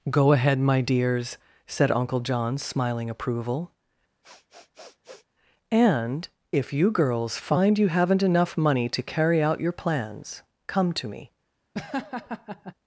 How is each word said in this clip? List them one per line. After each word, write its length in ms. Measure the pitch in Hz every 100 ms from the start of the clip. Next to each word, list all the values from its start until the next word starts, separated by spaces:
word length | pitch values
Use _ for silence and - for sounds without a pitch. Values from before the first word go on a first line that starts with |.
| -
"Go 220 | 143 139
ahead, 260 | 143 139 135
my 240 | 135 131
dears," 560 | 123 127 123 123 120 - _ _ -
said 240 | - 139
Uncle 300 | 117 123 127
John, 360 | 120 123 117 131
smiling 500 | - 139 123 117 117
approval. 640 | 113 - 117 117 131 175 _ _ _ _ _ - - _ - _ - - _ - - _ _ _ _ _
"And, 560 | 226 233 131 117 143 - _ _
if 220 | 147 127
you 180 | 143 196
girls 460 | 214 139 117 117 -
find 400 | - 147 196 208
you 100 | 202
haven't 340 | 175 175 190
enough 360 | 190 175 175 -
money 320 | 151 131 120
to 120 | -
carry 400 | - - 160 165
out 200 | 151 160
your 100 | 165
plans, 680 | 170 175 151 107 107 - - _ _ -
come 240 | 196 180
to 160 | 165 110
me." 240 | - 131 _ _ _ _ - - 277 - 240 - 233 - 196 185 -